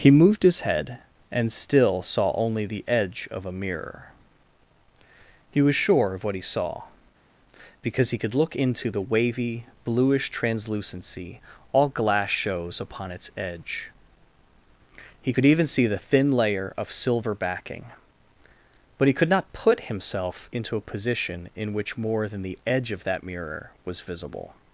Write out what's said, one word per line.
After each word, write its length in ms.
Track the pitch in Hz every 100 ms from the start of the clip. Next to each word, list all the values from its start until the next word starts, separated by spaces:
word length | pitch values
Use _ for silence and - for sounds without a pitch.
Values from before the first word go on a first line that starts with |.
He 80 | 139
moved 320 | 143 180 214
his 200 | 180 175
head 360 | 107 82 78 123 - _ _
and 200 | 123 113
still 500 | - - 139 117 92
saw 320 | - - 95
only 320 | - 113 110
the 180 | 104 104 -
edge 400 | 120 98 - -
of 140 | 110
a 60 | 95
mirror. 480 | 92 98 87 - - - - _ _ _ _ _ _ _ _ _ - - _ _
He 140 | 143
was 140 | 143
sure 400 | 143 - 165 101
of 80 | 92
what 100 | 104
he 80 | 95
saw, 360 | - 110 85 - - - _ _ _ _ _ - - _
because 300 | 117 - 123
he 80 | 113
could 160 | 110
look 220 | 127 160 -
into 340 | 131 117 117
the 160 | 101 95
wavy, 600 | 110 120 113 120 113 113 -
bluish 460 | - 117 131 135 -
translucency 1080 | - 117 113 110 107 - 90 - - 87 120 - - -
all 180 | 131 143
glass 420 | 127 110 104 98
shows 480 | - 104 90 87 -
upon 320 | 98 - 95
its 180 | 90 - -
edge. 540 | 92 87 - - - _ _ _ _ _ _ _ _ _ _ - - _
He 120 | -
could 140 | 120
even 220 | 139 160 160
see 180 | -
the 160 | 117 98
thin 320 | - 135 143
layer 400 | 127 107 98 95
of 160 | - 104
silver 440 | - 131 120 110
backing. 480 | 104 90 90 - 85 - - _ _ _ _ _ _ _ _ _ -
But 100 | 139
he 60 |
could 160 | 135 165
not 240 | 190 -
put 380 | - - 240 -
himself 560 | 101 - 98 90 - -
into 240 | 123 110
a 160 | 110 -
position 580 | 101 110 120 - 87 87
in 160 | - 107
which 280 | 104 104 -
more 280 | 110 110 107
than 120 | 101
the 160 | 95 -
edge 260 | - 131 117
of 140 | 95
that 220 | - 92 92
mirror 460 | 87 82 78 76 _
was 160 | - 87
visible. 540 | - 87 80 50 50 - _